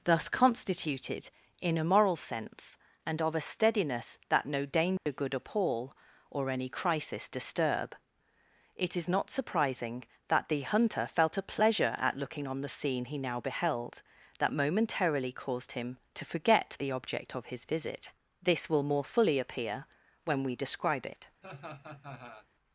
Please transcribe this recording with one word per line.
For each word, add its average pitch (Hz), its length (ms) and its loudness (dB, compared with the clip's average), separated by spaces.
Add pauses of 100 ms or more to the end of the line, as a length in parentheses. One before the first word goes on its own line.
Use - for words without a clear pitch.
Thus 165 260 4
constituted, 170 1000 2 (300)
in 165 180 2
a 160 60 0
moral 190 320 6
sense, - 640 -6 (280)
and 160 160 0
of 160 140 0
a 160 60 2
steadiness 175 760 0 (120)
that - 160 4
no 143 200 -2
danger 165 460 2
good 135 220 -2
appall, 135 600 -2 (360)
or 139 200 -2
any 127 200 -2
crisis - 600 -2
disturb, - 680 0 (800)
it - 200 -2
is 170 120 0
not 180 220 0
surprising 131 760 0 (240)
that - 200 4
the 147 120 2
hunter 208 440 2
felt 160 320 2
a 196 40 0
pleasure 190 580 2
at 127 180 0
looking 143 300 -6
on 135 140 -4
the 139 80 -4
scene 127 360 -2
he 143 120 -6
now 127 220 -4
beheld, 123 600 -2 (380)
that - 140 2
momentarily 151 800 2
caused - 420 -6
him 123 240 -6 (180)
to - 100 -6
forget - 520 2
the 135 140 -2
object - 440 -6
of 123 100 -6
his - 200 -10
visit. - 480 -6 (280)
This - 280 2
will 147 140 2
more 143 200 0
fully 185 340 2
appear 123 480 -4 (380)
when 139 200 0
we 127 120 -2
describe 143 500 -2
it. - 220 -12 (1500)